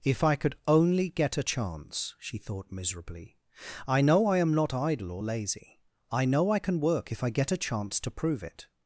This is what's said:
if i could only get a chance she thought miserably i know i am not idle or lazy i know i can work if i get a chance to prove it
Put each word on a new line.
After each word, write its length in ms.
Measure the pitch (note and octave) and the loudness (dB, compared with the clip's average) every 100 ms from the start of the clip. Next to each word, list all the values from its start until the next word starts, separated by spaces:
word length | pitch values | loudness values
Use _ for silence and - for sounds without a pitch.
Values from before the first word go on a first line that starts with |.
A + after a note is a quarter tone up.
if 200 | C#3 C3 | 0 2
i 120 | D#3 | 2
could 200 | D3 D3 - - | 2 0 -2 4
only 420 | D#3 E3+ F3+ F#3 | 6 6 2 0
get 280 | - D3 - | 0 0 0
a 60 | |
chance 720 | - - G2+ D#2 - - - - | -4 -2 -4 -6 -10 -8 -10 -12
she 180 | - A2 | -10 -10
thought 340 | - G2 - | -8 -10 -8
miserably 680 | F#2 F2+ F2 E2 E2+ - _ _ - - - - | -6 -6 -6 -10 -12 -14 _ _ -18 -16 -12 0
i 140 | C3+ | 2
know 260 | C#3+ F3 G#3+ | 6 6 4
i 100 | F#3 | 2
am 160 | E3 | 2
not 200 | D#3 D#3 | 2 0
idle 380 | B2+ D3+ C3+ F#2 | 0 -2 -2 -4
or 120 | F2 | -6
lazy 560 | A2 A2+ G2+ - - _ _ _ _ | -4 -4 -4 -8 -12 _ _ _ _
i 140 | A#2+ | 0
know 260 | C3 C3+ F#3 | 2 2 2
i 100 | G#3+ | 0
can 180 | - F3 | 0 0
work 320 | D3+ D3+ - | 2 0 -2
if 120 | - | -4
i 80 | B2 | -2
get 200 | A2+ C3+ | 0 0
a 60 | F#3 | -2
chance 420 | - A2 G2+ - | -2 -2 -2 -6
to 100 | - | -8
prove 320 | - D#3+ C3+ | -4 -2 -2
it 260 | E2 - - _ | -6 -14 -20 _